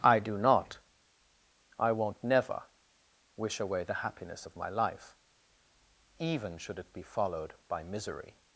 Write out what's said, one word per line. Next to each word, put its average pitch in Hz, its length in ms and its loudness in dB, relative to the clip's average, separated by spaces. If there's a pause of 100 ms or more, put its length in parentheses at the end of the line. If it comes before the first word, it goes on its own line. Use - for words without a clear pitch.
"I 120 160 8
do 104 180 -2
not. 107 420 4 (1000)
I 117 120 4
won't 110 320 -2
never 123 400 2 (760)
wish 107 220 -2
away 95 240 0
the 98 120 -4
happiness 87 520 -8
of - 120 -14
my 87 140 -6
life, 98 460 -2 (1040)
even 123 380 -2
should 92 220 -8
it - 140 -14
be 90 100 -10
followed 85 520 -2 (140)
by 82 140 -4
misery." 90 540 -8 (180)